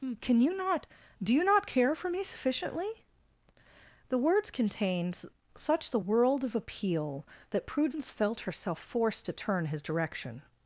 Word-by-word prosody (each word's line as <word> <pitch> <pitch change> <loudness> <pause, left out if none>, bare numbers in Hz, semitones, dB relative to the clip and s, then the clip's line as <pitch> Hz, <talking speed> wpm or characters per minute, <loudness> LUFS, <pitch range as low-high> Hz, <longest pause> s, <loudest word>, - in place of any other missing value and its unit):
"Can 240 -2 +5
you 305 +9 +4
not 375 -4 -1 0.3
do 205 +5 +2
you 295 +6 +5
not 400 +1 +5
care 255 +2 +4
for 360 +3 -4
me 365 +2 -2
sufficiently?" 350 - -3 1.1
The 255 - +2
words 360 - +3
contained 185 -6 -1 0.3
such 320 +1 0
the 240 - +2
world 240 +7 +3
of 240 - -4
appeal 160 -9 -3 0.2
that - - -1
Prudence 295 -2 -1
felt 215 +2 -1
herself 175 -2 -4
forced 230 -3 -1
to - - -2
turn 180 -6 -1
his 155 0 -4
direction. 155 -5 -4
240 Hz, 150 wpm, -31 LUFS, -, 1.1 s, Can